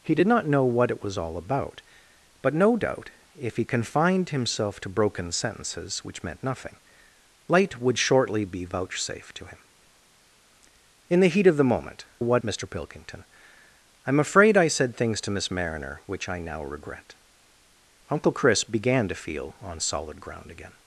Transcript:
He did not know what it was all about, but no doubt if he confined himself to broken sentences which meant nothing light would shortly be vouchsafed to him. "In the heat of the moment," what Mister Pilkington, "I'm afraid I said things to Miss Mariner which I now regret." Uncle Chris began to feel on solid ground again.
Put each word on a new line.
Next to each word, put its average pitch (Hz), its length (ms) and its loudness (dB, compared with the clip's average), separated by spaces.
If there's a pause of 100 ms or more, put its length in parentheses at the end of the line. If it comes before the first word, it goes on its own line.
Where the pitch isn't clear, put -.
He 156 140 0
did 175 120 4
not 226 200 2
know 143 180 4
what 120 260 4
it - 120 -4
was 98 140 -4
all 82 200 -6
about, 101 440 -4 (600)
but 135 120 2
no 202 220 4
doubt - 360 -4 (260)
if 120 200 -6
he 117 80 0
confined 165 640 2
himself 113 520 -2
to - 80 -10
broken 95 420 0
sentences - 680 -6
which - 240 -12
meant 87 200 -10
nothing - 320 -8 (720)
light 180 340 2
would 123 160 2
shortly 107 480 4
be 90 180 -8
vouchsafed - 720 -8
to - 80 -14
him. - 140 -18 (1500)
"In 175 100 4
the 190 80 8
heat 180 200 4
of 165 100 6
the 135 140 4
moment," 82 340 -4 (120)
what 120 260 2
Mister 101 240 -6
Pilkington, 78 580 -12 (840)
"I'm 139 140 4
afraid 202 360 6
I 175 120 6
said 127 280 0
things 113 260 0
to - 80 -6
Miss 98 200 -4
Mariner 80 560 -4
which 95 220 -8
I 90 120 -6
now 80 220 -8
regret." 71 540 -12 (960)
Uncle 156 220 0
Chris 110 300 2
began 110 460 0
to 85 60 -4
feel 76 460 -10
on 85 200 -12
solid 78 400 -6
ground 80 320 -16
again. 92 220 -18 (140)